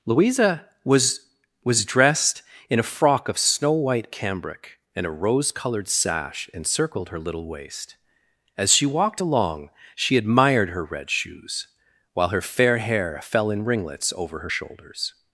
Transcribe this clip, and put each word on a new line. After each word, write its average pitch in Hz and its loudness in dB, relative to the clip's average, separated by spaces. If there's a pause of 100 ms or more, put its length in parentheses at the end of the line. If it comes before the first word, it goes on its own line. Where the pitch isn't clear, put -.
Louisa 190 2 (180)
was - 2 (360)
was 117 2
dressed - 4 (300)
in 117 4
a 117 -2
frock 143 2
of 104 -4
snow - 0
white 131 0
cambric, 87 -8 (160)
and 90 -4
a 82 -4
rose 110 0
coloured 110 -6
sash 80 -4
encircled 92 -4
her 85 -8
little 82 -8
waist. 76 -14 (600)
As 101 2
she 143 4
walked 180 0
along, 98 0 (260)
she - 0
admired 120 4
her 85 -6
red 73 -10
shoes, - -8 (460)
while 87 0
her 95 0
fair 123 2
hair 104 -2
fell 107 0
in 104 -2
ringlets 98 -4
over 80 -8
her 78 -8
shoulders. - -10 (180)